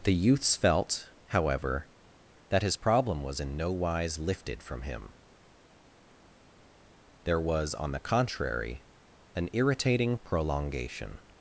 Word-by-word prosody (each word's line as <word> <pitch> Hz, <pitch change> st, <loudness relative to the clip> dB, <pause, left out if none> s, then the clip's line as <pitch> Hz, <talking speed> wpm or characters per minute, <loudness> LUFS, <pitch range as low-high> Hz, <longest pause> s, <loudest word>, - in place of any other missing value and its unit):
The 100 Hz, -, +5 dB
youths 125 Hz, +10 st, +6 dB
felt, -, -, +2 dB, 0.2 s
however, 70 Hz, -2 st, 0 dB, 0.6 s
that -, -, +3 dB
his -, -, +3 dB
problem 75 Hz, -, +2 dB
was 70 Hz, 0 st, -5 dB
in 70 Hz, -1 st, -5 dB
no 80 Hz, +4 st, -2 dB
wise 85 Hz, -2 st, -1 dB
lifted 90 Hz, +4 st, -5 dB
from -, -, -9 dB
him. -, -, -10 dB, 2.1 s
There 85 Hz, -1 st, +2 dB
was, 80 Hz, -2 st, 0 dB
on 75 Hz, -2 st, -5 dB
the 70 Hz, -, -4 dB
contrary, 115 Hz, -, -1 dB, 0.5 s
an 85 Hz, 0 st, -2 dB
irritating 125 Hz, -1 st, +3 dB
prolongation. 70 Hz, -, -4 dB
80 Hz, 115 wpm, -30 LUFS, 70-100 Hz, 2.1 s, youths